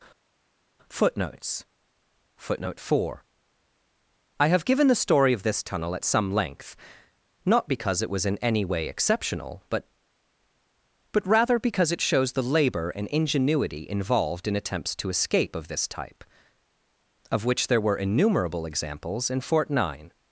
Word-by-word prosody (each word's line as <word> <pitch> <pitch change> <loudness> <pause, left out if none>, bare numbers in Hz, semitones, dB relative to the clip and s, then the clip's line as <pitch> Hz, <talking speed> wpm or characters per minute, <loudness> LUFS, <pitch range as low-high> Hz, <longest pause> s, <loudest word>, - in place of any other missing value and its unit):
FOOTNOTES: - - -2 0.7
Footnote - - -6
four: - - -1 1.2
I 145 - +6
have 175 -1 +3
given 275 +2 +5
the 255 - +6
story 135 -9 +5
of 105 - -6
this 110 -2 0
tunnel 85 0 -4
at - - -9
some 100 -2 +2
length, 95 -10 -3 0.7
not 230 +1 +4
because 110 -9 -1
it - - -3
was 95 -1 -1
in 100 0 0
any 110 -4 +1
way 85 -4 -2
exceptional, 215 +2 -1
but - - -3 1.2
but 210 -3 +1
rather 230 +4 +5
because 200 -8 +1
it 170 - -1
shows 130 -1 +2
the 130 - 0
labor 125 - +1
and 100 +3 -6
ingenuity 145 - 0
involved 100 -3 -1
in 105 -1 -1
attempts 100 - -3
to 95 - -5
escape 90 - +1
of - - -8
this - - -1
type, - - -11 1.1
of 110 - -1
which 125 0 +2
there 120 -3 +3
were 105 -2 +1
innumerable 100 - +1
examples 80 +10 -3
in 130 +1 -1
Fort 155 +3 0
nine. 85 - -2
120 Hz, 145 wpm, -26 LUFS, 95-155 Hz, 1.2 s, I